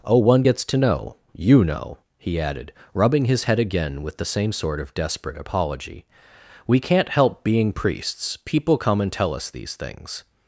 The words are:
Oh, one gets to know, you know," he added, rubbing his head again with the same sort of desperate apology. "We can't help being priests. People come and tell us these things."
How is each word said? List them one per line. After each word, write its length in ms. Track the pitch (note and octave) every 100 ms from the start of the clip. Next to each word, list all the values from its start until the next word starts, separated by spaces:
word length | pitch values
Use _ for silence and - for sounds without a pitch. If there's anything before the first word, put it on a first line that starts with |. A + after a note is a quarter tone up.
Oh, 140 | - B2
one 260 | A2 C3
gets 220 | C3 B2
to 120 | - C3+
know, 380 | C3 D2 G#1+ - _
you 300 | - F2+ C3+
know," 320 | E2+ C#2+ - - _ _
he 220 | G2 E2+
added, 320 | D2+ C#2 - - -
rubbing 320 | - A2+ D3
his 180 | B2 B2+
head 160 | - A2+
again 420 | A2 F2 D#2 C#2
with 140 | D2+ -
the 80 |
same 260 | - G#2 G#2+
sort 260 | G#2 D#2+ D2
of 140 | D2
desperate 440 | - D#2+ - - D2
apology. 680 | D2+ F#2+ D#2 D2 - - _ _ _ - - - -
"We 120 | B2+
can't 300 | - F3+ -
help 340 | - C3 -
being 300 | G#2+ A2+ A2
priests. 640 | - G2+ G#1+ - - - -
People 320 | - D3+ D#3 D3+
come 240 | - G2+
and 100 | G2
tell 220 | - F2+
us 160 | C#2 -
these 260 | B1+ -
things." 480 | - C#2 - - - _ _